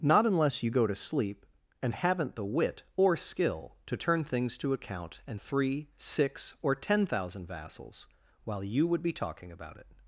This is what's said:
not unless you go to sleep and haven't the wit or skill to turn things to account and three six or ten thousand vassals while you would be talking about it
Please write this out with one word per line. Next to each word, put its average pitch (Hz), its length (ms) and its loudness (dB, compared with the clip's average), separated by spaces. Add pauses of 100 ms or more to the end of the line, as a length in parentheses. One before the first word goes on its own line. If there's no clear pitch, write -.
not 170 220 6
unless 160 380 4
you 113 80 0
go 117 160 4
to 101 80 0
sleep 104 500 -2 (340)
and 117 140 0
haven't 180 420 0
the 107 100 -4
wit 113 360 0 (140)
or 185 200 6
skill 98 600 -2 (100)
to - 100 -2
turn 165 280 0
things 123 340 -2
to 135 160 0
account 90 540 -8
and 104 120 -6
three 139 580 -2
six - 680 -2
or 139 140 2
ten 208 300 2
thousand 95 400 -4
vassals 78 640 -12 (360)
while 101 180 -4
you 117 240 2
would 170 160 0
be 170 120 -2
talking 87 400 -6
about 80 240 -14
it - 100 -20 (200)